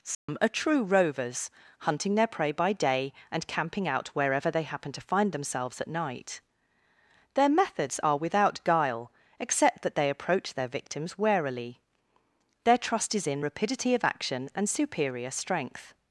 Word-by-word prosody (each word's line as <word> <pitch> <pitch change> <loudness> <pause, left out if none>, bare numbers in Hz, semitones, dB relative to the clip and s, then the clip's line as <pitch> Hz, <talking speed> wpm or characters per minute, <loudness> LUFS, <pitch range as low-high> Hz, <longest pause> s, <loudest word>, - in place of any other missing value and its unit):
Some - - -6
are - - +5
true 305 -6 +2
rovers, 150 - +1 0.3
hunting 165 +6 0
their 225 +1 +5
prey 155 -8 -1
by 170 +6 +1
day 135 -8 0 0.2
and 165 +1 -4
camping 175 +5 -2
out - - -1
wherever 140 +1 +1
they 160 0 0
happen 145 -1 -8
to - - -9
find 200 +2 +1
themselves 130 -5 -5
at - - -5
night. 165 +2 -6 0.9
Their 280 +1 +5
methods 380 +7 +2
are 150 -2 +3
without 195 +6 +2
guile, 135 -9 +2 0.3
except - - +3
that - - -2
they 145 -2 +3
approach 175 +6 -1
their 130 -1 -2
victims 155 +9 -8
warily; 135 - 0 0.8
their 240 +1 +7
trust 225 -2 0
is 200 -7 -1
in 145 0 -2
rapidity 230 - 0
of 240 - +1
action 135 +1 -2
and 200 +1 -1
superior 140 - -1
strength. - - -4
165 Hz, 155 wpm, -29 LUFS, 140-205 Hz, 0.9 s, their